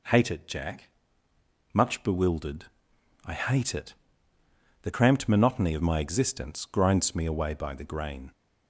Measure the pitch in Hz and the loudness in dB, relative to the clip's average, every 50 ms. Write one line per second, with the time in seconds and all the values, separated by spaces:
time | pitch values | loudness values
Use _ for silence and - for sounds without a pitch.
0 | _ - - 123 117 - 87 76 - - - 76 69 85 - - _ _ _ _ | _ 4 4 4 4 2 -4 -8 -8 -10 -10 -8 -8 -8 -10 -12 _ _ _ _
1 | _ _ _ _ _ _ _ _ _ _ _ _ _ _ - 104 123 - - - | _ _ _ _ _ _ _ _ _ _ _ _ _ _ 0 0 2 2 -2 -4
2 | _ 110 95 90 92 92 85 78 73 76 73 78 - - _ _ _ _ _ _ | _ -2 0 2 2 2 2 0 -4 -8 -10 -10 -14 -18 _ _ _ _ _ _
3 | _ _ _ _ _ - 80 - - 123 131 135 120 - - - - - - _ | _ _ _ _ _ -12 -10 -6 -2 0 0 0 0 -2 -6 -6 -8 -10 -20 _
4 | _ _ _ _ _ _ _ _ _ _ _ _ _ _ _ _ _ - - - | _ _ _ _ _ _ _ _ _ _ _ _ _ _ _ _ _ -8 0 4
5 | 120 123 139 139 - - 107 101 110 127 - - 98 85 78 76 82 85 82 78 | 6 6 6 4 2 2 4 4 4 4 2 0 -2 0 0 0 0 0 0 0
6 | 76 71 82 120 131 - - - 65 65 - - - _ - 101 95 92 98 92 | -2 -2 0 -2 -2 -2 -4 -8 -12 -12 -10 -14 -14 _ 0 2 4 4 4 4
7 | - - - 85 80 80 78 80 78 76 78 - 76 71 69 69 76 73 78 78 | 2 0 -2 -2 -2 -2 -2 -2 -4 -4 -4 -6 -8 -8 -8 -10 -10 -8 -6 -6
8 | 76 73 71 67 65 67 _ _ _ _ _ _ _ | -6 -6 -8 -10 -14 -16 _ _ _ _ _ _ _